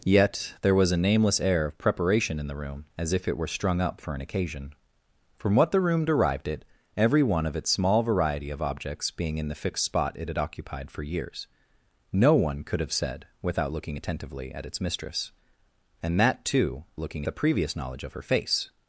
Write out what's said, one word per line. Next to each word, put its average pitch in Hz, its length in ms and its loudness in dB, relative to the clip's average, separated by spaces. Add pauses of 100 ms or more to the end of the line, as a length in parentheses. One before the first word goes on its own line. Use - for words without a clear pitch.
Yet 98 580 4
there 98 140 4
was 95 160 6
a 87 60 2
nameless 104 420 4
air 85 280 2
of 76 100 -8
preparation 95 640 0
in 73 80 -4
the 71 80 -6
room, 73 300 -8 (120)
as 85 160 -2
if 92 140 -2
it 69 100 -2
were 78 100 -2
strung 90 320 0
up - 220 -2
for 76 140 -6
an 67 60 -6
occasion. 73 520 -6 (640)
From 101 180 2
what 156 160 6
the 190 100 4
room 165 240 2
derived 95 420 2
it 76 180 -6 (320)
every 120 260 4
one 87 220 2
of 78 100 -2
its 78 140 -2
small 101 340 2
variety 78 460 0
of 73 120 -6
objects 73 500 -4
being 78 260 -2
in 78 100 -2
the 76 80 -4
fixed - 300 -4
spot 73 320 -2
it 78 100 -6
had 78 100 -4
occupied 71 540 -6
for 78 120 -8
years 73 440 -6 (640)
no 123 240 6
one 73 300 0
could 82 160 -2
have 78 100 -4
said 69 340 -6 (160)
without 82 300 -2
looking 76 260 -6
attentively 69 600 -8
at 71 100 -10
its - 160 -8
mistress, - 500 -6 (720)
and 87 180 0
that, 113 240 2
too, 78 400 0 (160)
looking 76 260 -6
a - 60 0
previous 117 460 0
knowledge 67 260 -6
of 69 80 -8
her 65 100 -8
face. - 480 -2 (200)